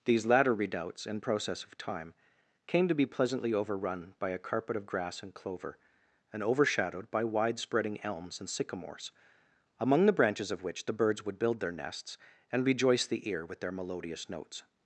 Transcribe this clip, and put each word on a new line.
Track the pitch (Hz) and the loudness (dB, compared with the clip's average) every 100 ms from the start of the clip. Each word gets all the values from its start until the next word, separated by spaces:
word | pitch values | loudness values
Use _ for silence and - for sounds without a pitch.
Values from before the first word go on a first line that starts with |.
These | - 113 | 4 2
latter | 107 123 131 | 6 4 6
redoubts, | 104 101 95 85 - | 2 0 -4 -6 -8
in | 110 107 | -8 -6
process | 123 107 - 90 | -2 -2 -2 -6
of | - - | -10 -12
time, | - 92 82 - _ _ _ _ | -8 -8 -10 -16 _ _ _ _
came | - 170 180 | 0 2 4
to | |
be | 156 | 2
pleasantly | 135 - 123 127 117 | 2 2 0 0 0
overrun | 104 104 98 95 92 85 _ | 0 0 -2 -2 -4 -8 _
by | 95 | -4
a | 92 | -4
carpet | - 113 - | -2 -4 -2
of | 110 101 | -6 -4
grass | 98 90 - | -4 -4 -8
and | 98 | -14
clover, | - 101 90 73 - _ _ _ _ _ | -10 -8 -8 -10 -12 _ _ _ _ _
and | 107 | -2
overshadowed | 107 131 139 - 90 87 - | 0 4 4 4 0 -2 -2
by | 110 | 0
wide | 113 107 113 113 | 2 2 2 0
spreading | - 117 107 104 | -2 0 0 -4
elms | 104 101 87 - | -6 -6 -8 -10
and | 95 | -10
sycamores, | - - 95 80 82 - _ _ _ _ _ _ _ | -6 -4 -6 -10 -12 -14 _ _ _ _ _ _ _
among | 120 143 202 | 4 8 6
the | |
branches | 175 113 104 101 | 6 4 4 -4
of | 90 | -4
which | 90 - | -4 -4
the | - | -6
birds | 110 110 107 | 2 2 2
would | 101 98 | -4 0
build | 117 117 | 0 0
their | 92 | -4
nests | 85 73 - - - - _ _ | -4 -8 -8 -12 -16 -20 _ _
and | 123 | 0
rejoice | 131 127 127 123 | 2 4 4 4
the | - 113 110 | 2 -4 -2
ear | 87 | -4
with | 82 - | -6 -6
their | 92 | -6
melodious | 95 90 90 82 80 - | -4 -4 -6 -6 -8 -8
notes. | 85 - - _ _ | -10 -10 -16 _ _